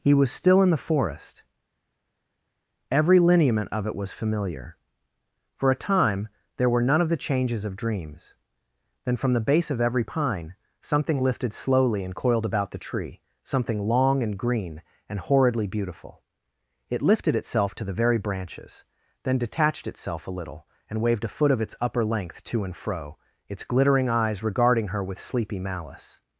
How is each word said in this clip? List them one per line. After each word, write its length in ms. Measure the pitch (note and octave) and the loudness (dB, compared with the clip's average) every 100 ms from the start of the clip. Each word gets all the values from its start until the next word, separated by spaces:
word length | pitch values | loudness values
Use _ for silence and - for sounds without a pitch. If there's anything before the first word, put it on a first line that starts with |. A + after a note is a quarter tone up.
He 120 | D3 | 4
was 160 | C#3+ C3+ | 4 4
still 320 | - F3+ F#3 | 2 4 6
in 80 | F#3+ | 6
the 140 | D#3+ | 2
forest: 580 | - D#3 F2+ D2 - - _ _ _ _ _ _ _ _ _ _ _ _ _ _ _ | 0 0 0 -4 -14 -20 _ _ _ _ _ _ _ _ _ _ _ _ _ _ _
every 260 | C#3 D#3 F#3 | 0 6 6
lineament 520 | E3+ F3 C#3+ A2 G#2 | 8 6 6 2 0
of 160 | G#2+ G2 | -2 -2
it 80 | D#2+ | -4
was 240 | G2 - | -6 -4
familiar. 560 | A2 G#2+ G2 C#2+ B1+ - _ _ _ _ _ _ _ _ | -2 -2 -2 -6 -10 -16 _ _ _ _ _ _ _ _
For 160 | C3+ | 0
a 120 | C3 | 0
time 440 | - G3 B2 G2 G#2+ _ _ - | 0 2 2 0 -6 _ _ 0
there 120 | B2 | 2
were 200 | A#2+ A#2+ | 4 2
none 100 | D#3 | 2
of 80 | E3 | 2
the 160 | E3 | -2
changes 400 | - C3 B2+ A#2 | 0 0 0 -2
of 140 | G#2 F#2+ | -4 -4
dreams. 560 | A2+ G#2 D#2 D2 - _ _ _ _ _ _ _ - | -4 -2 -6 -12 -18 _ _ _ _ _ _ _ -4
Then 100 | B2 | 0
from 160 | C3 | 2
the 160 | B2 A2 | 0 2
base 240 | D#3 - | 2 2
of 80 | B2 | 0
every 240 | A#2+ B2 | 0 0
pine 540 | A2+ D#3+ C#3+ F#2 E2 - _ _ | -2 -4 -2 -4 -8 -16 _ _
something 400 | - D3+ - C#3+ | -2 0 0 0
lifted 400 | C3 A#2+ A#2 - | 0 0 -4 -4
slowly 420 | - C3 B2+ G#2 | 0 2 2 0
and 120 | F#2 F2+ | -4 -2
coiled 300 | B2+ A#2 G#2 | 0 0 0
about 260 | G2+ G2+ | -2 -2
the 140 | F#2+ - | -6 -6
tree, 360 | A2 D#2 D2 _ _ | -6 -6 -10 _ _
something 440 | - C3 A#2+ G#2+ G2+ | -4 -2 0 -2 0
long 360 | A#2+ C3+ C#3 | 2 2 0
and 120 | A2 G2 | -2 -2
green 460 | A#2+ A#2+ F2+ D#2+ _ _ _ | -2 -2 -4 -10 _ _ _
and 200 | G#2 - | -8 2
horridly 400 | C#3 B2+ A2+ G#2 | 4 4 2 -2
beautiful. 540 | G#2+ F#2 F2 - - _ _ _ _ _ _ _ | -2 -4 -8 -16 -20 _ _ _ _ _ _ _
It 140 | B2 | 0
lifted 320 | D3 G#3+ - A#2 | 2 2 2 0
itself 400 | - A#2 G2+ - | 0 0 0 -2
to 80 | |
the 160 | G2 F#2 | -4 0
very 180 | A#2+ A#2 | 2 2
branches, 680 | G#2 F#2+ F2+ - - - _ _ _ _ | -2 -4 -6 -12 -16 -18 _ _ _ _
then 160 | C3 C3 | -2 -2
detached 480 | A#2 - D#3 - G#2 | -2 0 -2 0 -8
itself 400 | - - E2 - | -6 -6 -6 -6
a 120 | F2+ | -8
little 280 | D2+ D2+ _ _ _ | -8 -12 _ _ _
and 160 | A2 A#2 | -2 0
waved 180 | A#2 | 0
a 100 | A2 | -2
foot 180 | - D3 | 0 2
of 100 | B2 | 2
its 140 | G#2+ - | -2 -4
upper 240 | B2 B2 | -2 0
length 400 | G#2+ A2 F2+ - - | 0 -2 -4 -10 -4
to 180 | A#2 | -4
and 120 | F#2+ F2+ | -4 -6
fro, 420 | - F2+ D2 - _ _ _ | -6 -4 -8 -14 _ _ _
its 160 | G2+ | -8
glittering 460 | - B2 C3+ C3+ B2+ | -2 2 4 4 2
eyes 320 | A#2 A2 G2+ | 0 0 -2
regarding 460 | A2 G2 A#2+ A#2 G#2 | -2 2 4 4 0
her 160 | G2+ | -4
with 240 | F#2+ F#2 - | -4 -6 -2
sleepy 320 | B2 A2 F#2+ | -2 -2 -4
malice. 640 | F#2+ F#2 D#2 - - - _ | -4 -6 -10 -14 -14 -16 _